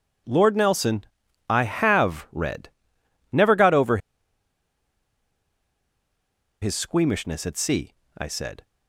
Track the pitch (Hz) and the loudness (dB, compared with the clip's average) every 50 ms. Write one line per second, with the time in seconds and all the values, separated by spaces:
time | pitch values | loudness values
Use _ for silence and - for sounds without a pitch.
0 | _ _ _ _ _ - 113 160 202 220 208 214 208 196 190 - - 117 110 104 | _ _ _ _ _ -2 2 4 4 4 4 2 2 2 0 0 0 -2 -2 -2
1 | - _ _ _ _ _ _ _ _ - 113 120 123 107 - - 226 220 208 185 | -6 _ _ _ _ _ _ _ _ -2 0 0 0 -2 -4 -2 0 2 2 2
2 | 127 92 82 76 - _ - 78 82 69 - - - - _ _ _ _ _ _ | 2 0 -2 -8 -16 _ -6 -6 -6 -4 -6 -10 -14 -20 _ _ _ _ _ _
3 | _ _ _ _ _ _ - 151 208 214 214 185 202 185 165 147 131 117 120 101 | _ _ _ _ _ _ 0 2 4 4 4 4 4 4 4 4 2 2 0 -2
4 | - _ _ _ _ _ _ _ _ _ _ _ _ _ _ _ _ _ _ _ | -2 _ _ _ _ _ _ _ _ _ _ _ _ _ _ _ _ _ _ _
5 | _ _ _ _ _ _ _ _ _ _ _ _ _ _ _ _ _ _ _ _ | _ _ _ _ _ _ _ _ _ _ _ _ _ _ _ _ _ _ _ _
6 | _ _ _ _ _ _ _ _ _ _ _ _ 107 107 - - - - - 170 | _ _ _ _ _ _ _ _ _ _ _ _ -6 -4 -4 -4 -8 -2 0 0
7 | 170 143 104 - - 85 80 78 - 87 - - - - 143 87 65 - _ _ | 2 2 0 -2 -4 -8 -8 -6 -8 -8 -6 -6 -4 -2 -2 -4 -4 -8 _ _
8 | _ _ _ - - 76 - - 73 60 - - _ _ _ _ _ | _ _ _ -12 -10 -10 -8 -10 -10 -10 -12 -14 _ _ _ _ _